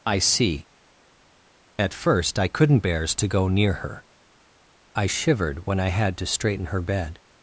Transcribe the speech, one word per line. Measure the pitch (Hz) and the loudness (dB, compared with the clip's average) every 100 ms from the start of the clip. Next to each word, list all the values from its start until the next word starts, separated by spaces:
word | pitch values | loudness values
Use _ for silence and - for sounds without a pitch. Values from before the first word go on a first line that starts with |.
"I | 113 101 | 0 0
see." | - - 113 71 - _ _ _ _ _ _ _ _ _ _ - | 2 2 0 0 -8 _ _ _ _ _ _ _ _ _ _ -4
"At | 98 | -4
first | - 170 107 - - | 0 2 2 0 -2
I | 92 | -2
couldn't | - 151 135 | 2 4 4
bears | 95 82 80 | 4 -2 -2
to | - 101 | -2 0
go | 98 92 | 0 2
near | 95 104 | 2 2
her. | - 82 82 - _ _ _ _ _ _ _ _ | 0 -8 -12 -18 _ _ _ _ _ _ _ _
I | - 98 | -2 -2
shivered | - - 123 80 73 | 0 0 2 0 -2
when | 92 95 | -2 0
I | 92 | 0
had | 90 104 92 | 2 0 -2
to | |
straighten | 87 - 107 95 90 | -4 -2 -2 -2 -4
her | 95 | -4
bed. | 87 98 80 85 _ _ | -2 -2 -4 -10 _ _